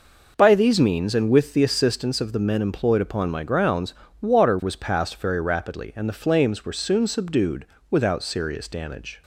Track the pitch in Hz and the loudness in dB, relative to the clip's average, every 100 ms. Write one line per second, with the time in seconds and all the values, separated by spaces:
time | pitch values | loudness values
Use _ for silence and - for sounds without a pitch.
0 | _ _ _ - 208 202 233 202 117 85 | _ _ _ 4 6 6 4 4 4 2
1 | 95 113 110 135 143 143 139 - 127 - | 0 0 4 4 4 0 0 2 0 0
2 | 127 - 110 107 104 110 101 92 120 110 | -6 -4 -4 -2 0 0 -2 -2 2 2
3 | 98 107 90 80 78 143 196 87 90 - | 0 -4 -4 -4 -4 -2 0 -2 -6 -12
4 | - - 208 240 156 95 92 - - 87 | -20 -10 0 4 4 2 -2 -6 -2 -2
5 | 85 - 95 90 82 85 - - - 113 | -2 -4 -4 -2 -2 -2 -4 -12 -12 -6
6 | 107 - 156 165 127 104 - - - 202 | -6 -4 0 2 2 0 -8 -8 -2 0
7 | 226 - 180 147 90 69 - _ _ 170 | 0 -4 -2 0 0 -4 -12 _ _ 0
8 | 110 87 - 90 80 - - 85 78 - | 0 -2 -4 -6 -4 -6 -8 -10 -10 -10
9 | - - | -14 -18